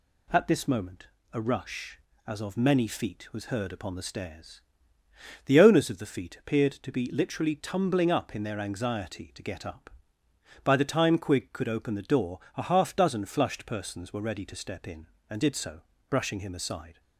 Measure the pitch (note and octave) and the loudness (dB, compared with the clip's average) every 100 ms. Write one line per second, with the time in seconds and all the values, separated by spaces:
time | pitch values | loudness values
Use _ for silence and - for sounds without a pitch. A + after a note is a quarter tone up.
0 | _ _ - F3 F3 D#3+ - B2 F2+ F#2 | _ _ 0 0 2 0 2 0 -2 -12
1 | - _ _ A#2+ A2+ A2+ - - - - | -20 _ _ -4 -2 -2 -4 -12 -12 -18
2 | _ _ - G#2+ G#2 G#2+ C3 C#3 A2 - | _ _ -10 -8 -6 0 4 4 2 -4
3 | G#2+ - - A2 - A#2+ F#2+ F2+ G2+ F2+ | -6 -8 -14 -12 -6 -4 -4 -6 -8 -8
4 | - A2 F2+ D#2+ - - _ _ _ _ | -8 -8 -10 -12 -20 -20 _ _ _ _
5 | _ - - - - C#3 G#3+ F3+ - G2 | _ -20 -20 -16 6 10 12 10 4 -8
6 | G#2 - E2+ - - D3 C#3+ - - B2+ | -8 -10 -10 -12 -2 2 2 0 -8 -6
7 | B2 D3+ F#3 - D#3 D3 - F#3 F#3+ F3+ | -4 -2 -4 -2 -4 -4 -6 -2 0 2
8 | F3 D#3 - G#2+ G#2 G#2 G2+ F#2+ B2 A2+ | 2 0 -2 -6 -6 -4 -6 -4 -4 -4
9 | F#2 - E2 - - F#2 G2 - - - | -6 -12 -16 -12 -10 -8 -10 -12 -20 -20
10 | _ _ _ _ _ - - C3+ C#3+ D#3 | _ _ _ _ _ -4 2 2 2 2
11 | E3 E3 - C3+ - - A#2 A2+ B2 G2+ | 4 4 4 2 2 -6 -4 -4 -4 -6
12 | F#2 C#3+ F2 F#2 - - - F3+ F3+ - | 2 0 0 -8 -12 -10 2 2 2 2
13 | F3 A#2+ G2 - B2 - - A2 - F2 | 2 0 -4 0 0 -2 -8 -8 -8 -12
14 | F2 G#2 A2 G#2 F#2 F#2 - F2+ - D#2+ | -10 -6 -4 -6 -8 -12 -10 -12 -12 -14
15 | D#2+ _ _ G#2+ D3 - - D#2 _ _ | -18 _ _ 0 0 0 -10 -12 _ _
16 | _ C3 - G2+ G2 F2+ - F#2 D#2+ - | _ -2 -2 -8 -8 -10 -8 -10 -12 -20
17 | _ | _